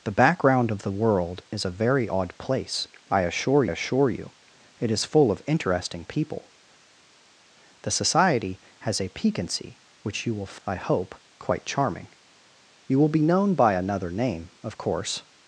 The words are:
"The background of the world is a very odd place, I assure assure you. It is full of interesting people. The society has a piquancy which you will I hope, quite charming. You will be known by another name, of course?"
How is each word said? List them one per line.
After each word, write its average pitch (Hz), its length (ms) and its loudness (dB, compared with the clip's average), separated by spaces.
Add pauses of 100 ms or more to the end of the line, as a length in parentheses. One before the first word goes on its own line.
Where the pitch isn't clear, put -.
"The 107 80 -4
background 127 600 4
of 101 100 -4
the 101 100 -4
world 98 600 0
is 104 120 -6
a 90 160 -6
very 120 300 2
odd 92 300 -2
place, - 500 -4 (240)
I 98 100 4
assure 131 440 2
assure 127 460 0
you. - 220 -8 (460)
It 113 120 -2
is - 160 0
full 147 240 6
of 92 160 -2
interesting 90 580 -2
people. - 460 -6 (1300)
The 107 80 -4
society 117 680 2 (220)
has - 180 -4
a 95 100 -4
piquancy - 720 -4 (240)
which - 240 -6
you 117 80 -2
will 98 320 -10
I 98 100 -2
hope, 92 400 -2 (240)
quite - 240 -2
charming. - 440 -2 (760)
You 135 120 2
will 151 100 4
be 156 140 2
known 185 320 4
by 107 200 6
another 92 360 -2
name, 87 400 -4 (120)
of 113 140 -8
course?" - 460 -4 (240)